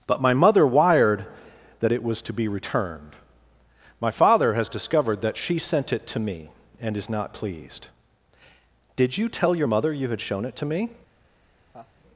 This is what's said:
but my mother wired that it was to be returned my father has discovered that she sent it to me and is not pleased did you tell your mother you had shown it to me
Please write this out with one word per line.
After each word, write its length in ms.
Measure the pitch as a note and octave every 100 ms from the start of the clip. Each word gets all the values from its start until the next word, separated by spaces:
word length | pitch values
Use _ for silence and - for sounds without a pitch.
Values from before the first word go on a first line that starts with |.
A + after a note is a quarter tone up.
| -
but 140 | -
my 120 | C3
mother 320 | B2+ F#3 G3+
wired 600 | C#3+ C3 F3 D#3 A2 G#2 G#2 - - - - _
that 120 | A2+
it 120 | A#2+
was 180 | A#2 A2+
to 120 | -
be 140 | A2+ A2
returned 680 | G2+ - C3 F#2 D2+ D2 - _ _ _ _ _ _ - _
my 120 | A#2
father 440 | - F3 A3 B2+
has 160 | A2 A2
discovered 520 | G#2+ - D#3 B2 G2+
that 160 | A2 -
she 220 | - E3+
sent 340 | - - C3
it 140 | A#2 -
to 120 | -
me 320 | G#2+ E2+ D2+ - _ _
and 180 | A2+ G#2
is 120 | G2
not 240 | G#2+ G2+
pleased 560 | - G#2 E2 C2+ - - _ _ _ _ _ - _ _ _ _
did 220 | - B2+ D#3
you 120 | A3+
tell 260 | - F3
your 120 | F3
mother 280 | C#3 G#2+ D3+
you 160 | D3 B2
had 120 | A2
shown 240 | - G2
it 100 | B2 -
to 80 |
me 320 | D3 E3 A#3 - _ _ _ _ _ _ _ B2 A2+ _ _